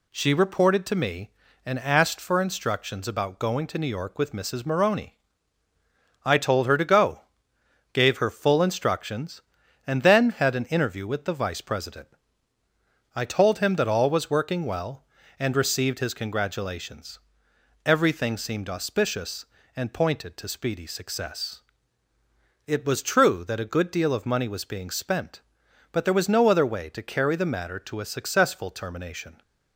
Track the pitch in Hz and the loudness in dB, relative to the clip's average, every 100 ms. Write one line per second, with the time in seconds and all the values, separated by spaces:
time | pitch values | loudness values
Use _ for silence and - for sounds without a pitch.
0 | _ - 147 143 190 - 185 196 185 196 | _ -2 0 4 2 4 4 4 0 -2
1 | 113 87 104 _ _ _ 123 131 131 143 | -2 -4 -12 _ _ _ -8 -6 2 4
2 | 165 - - 180 190 - 117 104 - 101 | 4 0 -2 0 0 -2 -2 -4 -6 -6
3 | 98 107 98 95 113 123 156 165 151 101 | -4 -4 -6 -4 -2 -2 -4 -4 -4 -4
4 | 95 - 147 101 - 127 127 160 208 180 | -6 -4 -4 -4 -6 -6 -2 0 2 0
5 | - _ _ _ _ _ _ _ _ _ | -6 _ _ _ _ _ _ _ _ _
6 | _ _ 127 147 143 131 123 143 165 196 | _ _ 2 2 4 2 4 2 4 4
7 | 156 - _ _ _ _ _ _ _ - | 4 -2 _ _ _ _ _ _ _ 4
8 | 131 127 113 - 147 147 185 - 120 92 | 4 4 -2 0 2 4 2 0 -2 -2
9 | - 107 160 - _ _ _ _ - 135 | -4 -8 -8 -14 _ _ _ _ -4 2
10 | 175 214 240 - 139 127 120 165 127 95 | 6 6 6 2 0 0 -2 0 0 -4
11 | 98 143 - 151 104 85 - 104 87 80 | -6 -4 -6 -2 -4 -4 -6 -6 -6 -14
12 | - _ _ _ _ _ _ _ _ _ | -20 _ _ _ _ _ _ _ _ _
13 | _ 120 123 - 208 214 202 180 113 110 | _ -6 -2 4 4 4 0 0 0 2
14 | 135 160 - 147 151 180 147 90 95 135 | 2 0 0 -2 -2 -4 -4 -4 -6 -12
15 | _ _ _ _ 135 131 135 - 131 127 | _ _ _ _ 0 2 0 0 -2 -2
16 | 123 - 110 104 101 - 95 87 - 73 | -6 -4 -4 -2 -2 -4 -8 -8 -12 -16
17 | - - _ _ _ _ _ _ - 156 | -18 -20 _ _ _ _ _ _ 2 4
18 | 165 156 117 110 - 107 98 90 - - | 2 0 -4 -4 -6 -6 -6 -8 -4 -2
19 | 208 101 85 - - _ _ - 120 - | -2 -4 -8 -12 -16 _ _ -8 -8 0
20 | 165 139 107 - 101 - 127 87 82 - | 0 0 -8 -12 -12 -6 -6 -6 -10 -14
21 | - - 80 - - - _ _ _ _ | -10 -8 -8 -8 -12 -12 _ _ _ _
22 | _ _ _ _ _ _ - 147 139 131 | _ _ _ _ _ _ -4 -2 0 -2
23 | - 247 247 92 87 113 110 156 175 175 | 0 4 4 4 -4 -6 0 0 0 0
24 | 160 123 120 123 120 101 - 101 90 - | 0 0 0 -2 -2 -6 -8 -10 -8 -10
25 | - 185 78 - _ _ _ _ _ 170 | -4 -4 -4 -18 _ _ _ _ _ -2
26 | 165 190 185 220 233 180 135 107 80 - | 2 2 4 4 6 6 4 0 -6 -12
27 | - - 139 165 180 101 85 92 - 107 | -6 0 0 0 0 -2 -6 -10 -10 -10
28 | 104 - - 196 175 - 95 - 92 87 | -8 -10 -2 2 2 0 -10 -8 -10 -8
29 | 87 82 82 76 _ _ _ | -10 -12 -14 -20 _ _ _